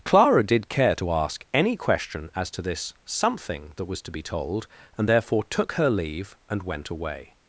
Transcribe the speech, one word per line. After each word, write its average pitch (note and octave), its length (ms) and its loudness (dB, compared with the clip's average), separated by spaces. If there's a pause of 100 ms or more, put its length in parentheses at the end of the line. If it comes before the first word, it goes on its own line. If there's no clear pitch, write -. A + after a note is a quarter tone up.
Clara G3+ 400 6
did A2 260 2
care A#2+ 260 4
to F2 160 -2
ask D#2 420 -2
any G3 220 2
question D#2+ 600 -2
as F#2 160 -4
to - 100 -8
this F2 320 -6 (120)
something E2 720 -4
that F#2+ 100 -6
was F2+ 160 -8
to - 100 -14
be D#2 120 -10
told, F2 440 -6 (300)
and G#2+ 100 0
therefore A2+ 380 2
took - 300 -4
her D3+ 160 2
leave F2 460 -4 (140)
and G#2 120 -4
went D#2+ 280 -8
away. D#2 440 -8 (160)